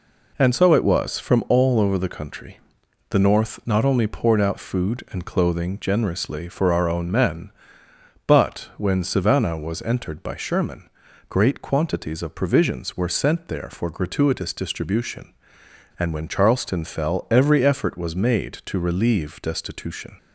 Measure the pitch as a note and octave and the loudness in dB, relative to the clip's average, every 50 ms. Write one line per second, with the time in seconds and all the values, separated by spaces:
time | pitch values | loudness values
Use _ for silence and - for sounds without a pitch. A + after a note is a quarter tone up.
0 | _ _ _ _ _ _ _ - C#3 B2+ B2 - F3+ F3+ E3 B2 - G2 F#2 C2+ | _ _ _ _ _ _ _ 2 2 2 4 4 6 6 6 6 6 4 2 2
1 | G1+ - - - - - C3+ A#2 - - B2 B2+ C3 C3 B2+ A2+ G#2 G2 G2 F#2 | 0 -2 -8 -12 0 2 2 2 4 2 2 4 4 4 4 2 2 2 2 0
2 | F2+ F2 - - D#2 D2 - - - - - _ _ _ _ _ _ _ _ _ | -2 -4 -4 -8 -10 -10 -10 -14 -16 -16 -18 _ _ _ _ _ _ _ _ _
3 | _ _ - G2 G2 G2+ G#2 G#2+ A2 - - - _ A#2+ G#2+ A2 A#2 C#3 C3+ B2 | _ _ 2 4 4 6 4 4 2 0 -6 -10 _ 0 0 2 2 2 2 2
4 | A2+ G#2 - - - A#2 A2 G#2 G2+ G2 F#2+ - - - - F#2 F2+ G2 A#2+ B2+ | 0 0 -2 0 2 2 4 4 2 0 0 -4 -8 -4 -2 0 0 0 -2 -4
5 | - - - F#2+ E2+ - - F#2 F2 F2 E2+ E2+ E2+ F2+ F#2+ F#2+ - - G2 A2+ | -8 -8 -8 -8 -8 -2 0 2 2 2 2 0 -2 -4 -6 -4 -2 -2 0 0
6 | A#2 F#2 E2+ - - - D2+ D#2 E2+ E2+ - - G2 F2+ F2 F2 F2 E2+ E2+ F2 | 0 -2 -2 -4 -8 -8 -8 -8 -8 -10 -4 0 2 2 2 2 2 0 0 -2
7 | E2+ F2 F#2 B2 C3 F2+ D#2+ E2 E2+ F#2+ _ _ - - - - _ _ _ _ | -2 0 0 2 0 0 -2 -6 -12 -16 _ _ -20 -20 -20 -20 _ _ _ _
8 | - _ _ _ _ - D3 C3+ F#2 - - - - - - - G#2 G2 F#2+ F#2+ | -20 _ _ _ _ 4 4 4 4 2 -4 -14 -18 -18 -10 -2 0 0 2 0
9 | E2+ - - G2 F2+ G2+ C3 C#3+ A2+ E2+ E2 D#2+ D2+ E2 E2 - - G#2 B2 B2 | 0 0 -2 0 2 4 2 4 2 0 -2 -4 -4 -6 -6 -6 -2 -2 -2 -2
10 | - - D#2 D#2 _ - - - - - E3 F#3+ E3+ F2+ C2 - - _ _ _ | -2 -8 -10 -8 _ -8 -8 -8 -6 -2 -2 -2 -2 -2 -6 -10 -16 _ _ _
11 | _ _ - - _ _ - - G#2 B2+ C#3 - - - C#3 C#3 E3 D#3 - F2 | _ _ -20 -20 _ _ 2 2 2 2 2 -2 -4 -2 0 0 0 0 -4 -6
12 | - - D#2+ E2+ F2 D2+ _ - F#2+ F2 G#2+ D3+ E3+ C3+ D#2 B1 - - - - | -4 -6 -6 -6 -6 -8 _ -4 0 2 4 4 4 2 -2 -6 -10 -10 -4 -4
13 | F2+ F2 - - - C#3+ E3 E3 - - D#2+ C#2+ - - - - - E2+ D#2+ - | -4 -2 -2 0 0 0 0 -2 -4 -8 -8 -8 -8 -10 -8 -6 -6 -6 -2 -4
14 | F2+ F2 - - C#3+ C#3+ B2+ - F#2 - - - F#2+ F2+ - - E2 D#2 F#2+ A#2 | -4 -4 0 0 0 0 0 -2 -4 -8 -6 -8 -8 -8 -6 -6 -4 -2 -2 -2
15 | A#2+ - - - - - _ _ _ _ _ _ - - - - - _ _ - | -2 -4 -10 -12 -14 -18 _ _ _ _ _ _ -20 -20 -20 -20 -20 _ _ -4
16 | F2 E2+ D#2 D2+ D#2 D2+ - - G2 A2 B2 - - - - E2+ D#2+ - - - | -4 -2 -2 -4 -6 -6 0 2 4 4 4 2 -2 -4 -4 -4 -4 -6 -6 -4
17 | D#2 D#2 F2 F#2 - _ A2+ B2 C#3 D3 D3+ C#3+ A#2+ C#3+ C#3 - - F#2 - E2+ | -2 -2 -2 -4 -2 _ 2 4 4 4 2 4 4 2 0 0 -4 -4 -4 -4
18 | F2 E2+ D#2+ F2+ G2+ B2 B2 F#2 B1 B1 - - _ - - F#2 E2+ F2 F2 F#2 | -6 -4 -2 -2 0 0 0 0 -2 -4 -10 -14 _ -4 -4 -2 0 0 0 2
19 | A2 A#2+ A#2 F#2 D2+ D2 - - - E2 D#2+ - - - D#2 - - E2+ - - | 2 2 2 0 -2 -6 -10 -8 -6 -6 -6 -6 -8 -10 -12 -8 -8 -8 -8 -8
20 | - - - - _ _ | -12 -14 -18 -20 _ _